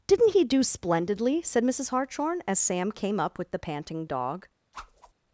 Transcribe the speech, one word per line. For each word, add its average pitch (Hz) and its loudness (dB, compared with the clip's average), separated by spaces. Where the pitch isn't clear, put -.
"Didn't 403 6
he 359 6
do 262 4
splendidly?" 202 0
said 240 0
Missus 254 0
Hartshorn 294 -2
as 196 0
Sam 185 0
came 202 -4
up 160 -2
with 180 -8
the 180 -6
panting 160 -8
dog. 139 -6